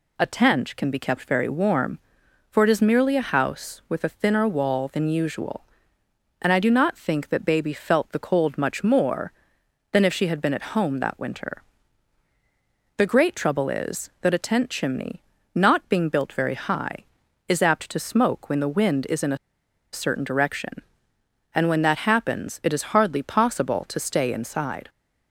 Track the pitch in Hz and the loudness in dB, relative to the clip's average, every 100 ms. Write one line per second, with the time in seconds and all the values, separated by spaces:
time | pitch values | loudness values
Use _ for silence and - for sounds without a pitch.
0 | _ - 175 - 254 156 110 - 143 131 | _ -4 -4 2 4 4 -2 -4 -4 -4
1 | - 127 - 127 123 143 208 151 - - | -4 -4 -2 -2 -2 -2 0 0 -2 -8
2 | _ _ _ _ _ - 214 208 214 233 | _ _ _ _ _ 2 4 4 4 4
3 | 269 277 240 135 135 - - - _ 165 | 2 0 0 0 0 -6 -14 -16 _ -6
4 | 160 _ 208 214 220 151 139 131 135 147 | -6 _ 0 2 0 0 -2 -2 -2 -2
5 | 156 160 160 - - - _ _ _ _ | 0 0 -2 -4 -8 -10 _ _ _ _
6 | _ _ _ _ 180 185 220 240 320 - | _ _ _ _ 2 4 4 4 2 0
7 | - 151 - 156 - 160 151 147 - 165 | -2 -2 -2 -2 0 0 0 -8 0 0
8 | - 147 - 180 156 - 139 - 208 262 | 2 -8 0 2 2 0 -2 0 2 2
9 | 135 - - _ _ _ _ _ _ 202 | 2 -4 -8 _ _ _ _ _ _ 2
10 | 190 - 175 156 147 135 - 220 175 135 | 2 2 -2 -2 -2 -2 -2 -2 0 -2
11 | 123 - - - - - _ _ _ _ | -4 -4 -10 -8 -10 -12 _ _ _ _
12 | _ _ _ _ _ _ _ _ _ - | _ _ _ _ _ _ _ _ _ -2
13 | 202 247 330 - 160 143 135 57 - - | 2 4 2 2 -2 0 -2 -4 -6 -8
14 | - _ 180 175 - 226 254 - 139 131 | -12 _ 0 0 0 0 0 -4 -4 -4
15 | 50 - _ _ _ - 196 339 _ 185 | -6 -10 _ _ _ 2 4 4 _ 0
16 | 165 151 135 - 131 135 - 196 - - | 2 0 -2 -2 -2 -2 -4 -4 -4 -10
17 | _ _ _ _ - 180 175 156 - 156 | _ _ _ _ -4 2 4 2 -2 -8
18 | - 226 233 113 - 143 143 156 214 139 | -2 2 2 0 -4 -2 0 0 2 0
19 | - 160 147 135 _ _ _ _ _ - | -2 -2 -2 -4 _ _ _ _ _ -6
20 | - - 139 135 143 - - - _ _ | -4 -2 -2 0 0 -2 -10 -12 _ _
21 | _ _ _ _ _ 160 165 160 156 156 | _ _ _ _ _ 0 2 4 2 2
22 | 214 226 180 104 - - 170 151 - 214 | 2 2 0 -6 -8 -4 -2 -2 0 2
23 | 214 143 - 214 233 - 131 101 - 156 | 2 -2 -2 0 2 0 -2 -2 -4 -8
24 | - 160 127 107 120 156 139 85 - _ | -2 -2 -2 -4 -6 -6 -6 -8 -12 _
25 | _ _ _ | _ _ _